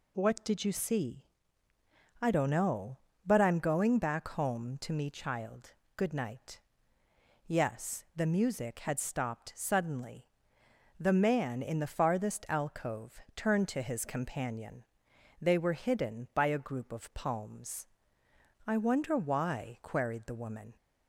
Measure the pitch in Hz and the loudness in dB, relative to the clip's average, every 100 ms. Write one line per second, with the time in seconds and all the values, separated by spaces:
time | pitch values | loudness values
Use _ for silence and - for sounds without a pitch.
0 | _ 196 202 226 - 208 202 185 - 226 | _ 0 0 0 -2 0 0 -2 0 0
1 | 131 135 _ _ _ _ _ _ _ _ | 0 -6 _ _ _ _ _ _ _ _
2 | _ - 240 175 135 151 190 110 101 131 | _ -2 2 4 4 4 2 0 -4 -14
3 | _ _ 180 214 196 170 165 156 214 240 | _ _ 4 6 8 4 2 2 4 4
4 | 160 156 - - 139 117 120 139 - 156 | 2 -2 -4 -2 -2 -2 -6 -8 -4 -2
5 | 143 - 143 120 110 123 - _ _ - | -4 -6 -6 -6 -8 -14 -20 _ _ -4
6 | 190 151 117 127 - - _ _ _ _ | -2 -2 -6 -8 -18 -20 _ _ _ _
7 | _ _ _ _ - 165 151 - - - | _ _ _ _ -2 2 2 0 -10 -10
8 | - 160 160 175 247 - 117 - - 143 | -10 -2 0 2 0 0 -8 -6 -4 -4
9 | - - 123 117 - - - 196 170 135 | -4 -2 -4 -4 -14 -10 0 0 0 -6
10 | 117 117 _ _ _ _ _ _ _ - | -8 -16 _ _ _ _ _ _ _ -2
11 | 175 190 208 247 143 120 131 156 147 - | 4 6 6 4 2 -4 -2 -2 -2 2
12 | 165 180 202 - - 156 147 - 123 110 | 4 4 0 -4 -2 -2 -2 -6 -6 -6
13 | 113 - - - 220 202 190 139 120 117 | -10 -18 -16 -2 2 4 2 -2 -4 -4
14 | - 127 123 - 123 113 110 123 _ _ | -4 -4 -4 -4 -4 -6 -10 -16 _ _
15 | _ _ - - 160 175 170 160 - 254 | _ _ -20 -2 2 4 2 0 0 0
16 | 113 110 127 - 147 147 - 135 117 117 | 0 -4 -2 2 2 0 -2 -6 -6 -12
17 | - - 143 113 110 117 117 - - _ | -10 -6 -4 -4 -6 -14 -12 -12 -12 _
18 | _ _ _ _ _ _ - 220 226 262 | _ _ _ _ _ _ -2 2 4 2
19 | 302 302 143 139 170 127 110 120 - 156 | 2 0 2 0 2 -2 -6 -16 -4 -2
20 | 120 117 110 117 113 110 107 113 _ _ | 0 -4 -8 -8 -8 -10 -12 -20 _ _